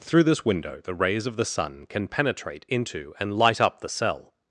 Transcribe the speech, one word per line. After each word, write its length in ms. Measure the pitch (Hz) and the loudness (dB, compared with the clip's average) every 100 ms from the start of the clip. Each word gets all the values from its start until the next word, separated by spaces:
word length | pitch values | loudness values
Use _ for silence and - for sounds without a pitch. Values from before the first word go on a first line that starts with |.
Through 220 | - 165 | 4 4
this 200 | 147 117 | 6 2
window 380 | 113 90 73 71 | 2 0 -2 -10
the 120 | - | -10
rays 320 | 90 92 107 113 | 0 0 0 -4
of 100 | 110 | -4
the 80 | |
sun 400 | 110 - 78 69 71 | -4 -2 -4 -6 -8
can 200 | 120 98 | -6 -4
penetrate 580 | - 143 - - 76 - | 0 -2 -2 -10 -12 -4
into 460 | 123 117 80 71 - | -4 -2 -8 -12 -8
and 180 | 101 104 | -4 4
light 240 | 117 110 | 4 6
up 180 | 107 - | 2 0
the 80 | - | -10
cell. 460 | - 110 71 - _ _ | -4 -2 -4 -10 _ _